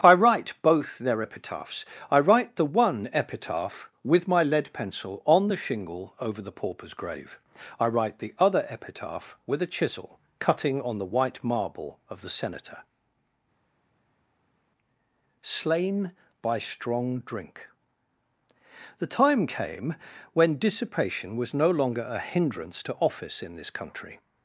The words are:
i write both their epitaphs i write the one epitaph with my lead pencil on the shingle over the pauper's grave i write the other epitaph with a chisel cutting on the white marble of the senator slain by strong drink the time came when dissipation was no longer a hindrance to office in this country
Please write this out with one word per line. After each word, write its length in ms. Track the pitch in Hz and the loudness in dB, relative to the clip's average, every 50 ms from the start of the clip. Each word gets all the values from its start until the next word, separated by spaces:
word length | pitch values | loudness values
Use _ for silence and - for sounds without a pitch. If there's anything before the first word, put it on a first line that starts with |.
| - | 12
i 120 | 175 180 | 10 10
write 400 | 180 214 240 226 147 - - - _ - | 10 8 6 6 4 -2 -8 -12 _ 4
both 340 | 156 165 151 - - - | 6 6 6 2 -2 -8
their 240 | - 117 127 117 110 | -4 0 0 0 0
epitaphs 640 | 107 - - - - - 85 78 76 - - - - - - - - - | -2 -6 -8 -16 -12 -10 -10 -10 -8 -10 -12 -12 -12 -14 -18 -20 -2 4
i 120 | 143 143 | 4 6
write 340 | 143 170 214 247 240 - _ | 8 8 6 6 4 -2 _
the 100 | - 160 | -2 -2
one 440 | 143 147 220 240 196 143 107 101 - | 2 4 4 4 4 2 -2 -6 -2
epitaph 760 | - 156 - - - - - - 92 82 90 101 - - - - _ _ | -2 -2 -2 -2 -8 -12 -8 -4 -4 -4 -4 -4 -8 -12 -18 -20 _ _
with 280 | - 127 160 180 175 185 | 0 2 2 4 4 4
my 160 | 180 175 165 | 2 4 4
lead 260 | 143 151 151 147 - | 4 2 0 0 -2
pencil 500 | - - 120 98 - - - 98 98 - _ | -6 -6 -6 -6 -6 -8 -8 -8 -10 -2 _
on 240 | 151 160 190 202 | 4 4 6 4
the 80 | 208 202 | 2 -2
shingle 580 | - - - 127 107 95 85 85 90 95 - _ - | -4 -4 -4 -4 -4 -4 -8 -8 -8 -10 -12 _ -6
over 200 | 127 113 104 104 | -6 -4 -4 -6
the 120 | 98 95 | -10 -12
pauper's 420 | - - - 95 90 - - - - | -8 -6 -6 -6 -6 -8 -14 -16 -12
grave 460 | - 95 87 80 71 69 - - - _ _ _ - - - - - | -10 -8 -8 -8 -8 -12 -16 -20 -20 _ _ _ -20 -20 -20 -4 0
i 80 | 120 | 0
write 320 | 117 113 117 113 107 104 - | 2 2 2 0 0 -4 -8
the 120 | 113 104 - | -10 -10 0
other 260 | - 180 202 190 160 - - | 2 2 4 4 2 0 -2
epitaph 680 | 123 - - - - - 101 80 82 87 - - - _ _ | -8 -12 -12 -14 -12 -10 -10 -8 -8 -10 -10 -12 -20 _ _
with 120 | - 135 151 | -4 -2 -2
a 140 | 180 175 - | -2 -6 -2
chisel 460 | - 170 123 - - - - - _ _ _ _ | -2 -2 -2 -2 -8 -14 -16 -20 _ _ _ _
cutting 460 | _ - - 151 - - 147 135 139 - | _ 2 2 2 2 0 -2 -2 0 -2
on 160 | 120 110 104 | -4 -4 -4
the 120 | 98 90 | -4 -2
white 320 | 127 127 131 127 - - - | 0 0 0 0 -4 -6 -4
marble 560 | 120 120 113 98 82 - - 78 71 - _ _ _ | -2 -2 -2 -2 -4 -6 -10 -12 -12 -12 _ _ _
of 100 | 101 87 | -16 -14
the 80 | 90 90 | -10 -8
senator 520 | - - - 104 87 - _ - - - - _ _ _ _ _ _ _ _ _ _ _ _ _ _ _ _ _ _ _ _ _ _ _ _ _ _ _ _ _ _ _ _ _ _ _ _ _ _ _ _ _ _ _ _ _ _ _ _ _ _ _ | -6 -6 -6 -6 -8 -10 _ -16 -20 -20 -20 _ _ _ _ _ _ _ _ _ _ _ _ _ _ _ _ _ _ _ _ _ _ _ _ _ _ _ _ _ _ _ _ _ _ _ _ _ _ _ _ _ _ _ _ _ _ _ _ _ _ _
slain 680 | - - - - - 156 160 170 180 190 196 202 196 175 - _ _ _ _ _ | -10 -8 -8 -4 -2 0 0 0 0 0 0 -2 -2 -4 -8 _ _ _ _ _
by 180 | - 113 117 110 | -4 -2 -2 -2
strong 600 | - - - _ - 123 120 120 123 127 127 127 | -4 -8 -10 _ -4 -2 -2 -2 -2 -2 -4 -6
drink 500 | 127 - 123 104 82 - _ - - - _ _ _ _ _ _ _ _ _ _ _ _ _ _ _ _ _ _ _ _ - - - - - | -6 -8 -8 -8 -10 -12 _ -20 -20 -20 _ _ _ _ _ _ _ _ _ _ _ _ _ _ _ _ _ _ _ _ -20 -20 -20 -20 -8
the 100 | _ 170 | _ -8
time 400 | - - - 262 285 294 247 170 | -4 2 4 4 6 6 4 2
came 500 | - - - 104 76 80 90 104 151 156 - - - - - - _ | 0 -2 -6 -6 -6 -6 -6 -6 -8 -8 -8 -14 -20 -20 -20 -20 _
when 240 | _ 160 165 165 151 | _ 4 6 6 4
dissipation 800 | 131 - 220 - - 233 - - - 127 92 - - - 90 107 | 2 0 0 0 0 -6 -4 -2 -2 -2 -2 -2 -6 -8 -6 -4
was 160 | 117 123 - | -4 -4 -2
no 160 | - 143 151 180 | 0 2 2 2
longer 380 | 180 147 135 127 117 120 113 | 4 2 0 0 0 -4 -6
a 120 | 113 117 101 | -6 -6 -8
hindrance 640 | - - - 175 175 143 113 92 80 85 - - - | -8 -2 0 2 2 2 0 -4 -10 -10 -12 -10 -8
to 120 | - - | -8 -2
office 460 | - 170 160 - - - 76 - - | 0 0 0 0 -2 -12 -10 -10 -10
in 140 | - 85 85 | -10 -10 -12
this 120 | 82 73 - | -12 -14 -12
country 520 | _ - - 76 - - - 90 - - _ _ _ _ | _ -10 -10 -10 -12 -14 -14 -14 -18 -20 _ _ _ _